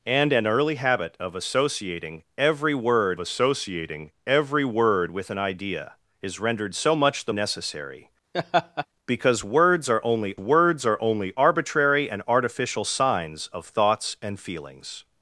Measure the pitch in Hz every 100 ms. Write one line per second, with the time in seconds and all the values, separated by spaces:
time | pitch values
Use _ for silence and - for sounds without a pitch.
0 | - 135 147 127 107 117 151 143 127 123
1 | 82 _ 90 90 - 131 143 - 98 85
2 | 80 80 _ - 143 147 151 143 117 117
3 | 98 87 87 - 127 139 - 85 80 76
4 | 78 _ - 143 139 147 135 110 113 98
5 | 85 90 92 98 98 92 101 82 71 -
6 | _ _ 98 92 110 113 104 90 151 156
7 | 143 - - 104 104 - - 78 69 69
8 | - _ _ 180 - 170 - - - _
9 | - 120 135 120 101 135 175 175 127 110
10 | 117 117 101 98 98 156 175 160 123 107
11 | 113 110 95 131 147 165 156 151 143 143
12 | 131 98 113 123 120 - 123 117 104 -
13 | 131 101 80 78 - 90 - 110 104 107
14 | - - 104 98 - 85 71 65 - -
15 | _ _